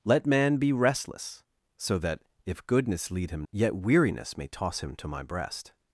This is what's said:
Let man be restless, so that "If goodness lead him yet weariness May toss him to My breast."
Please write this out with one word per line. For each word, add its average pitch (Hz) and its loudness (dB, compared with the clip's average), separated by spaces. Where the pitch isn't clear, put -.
Let 127 4
man 143 4
be 143 2
restless, - 0
so - 0
that 80 -2
"If - -8
goodness 123 0
lead 90 -4
him 76 -6
yet 107 0
weariness 113 2
May - -8
toss - -6
him 69 -10
to - -12
My 71 -8
breast." - -10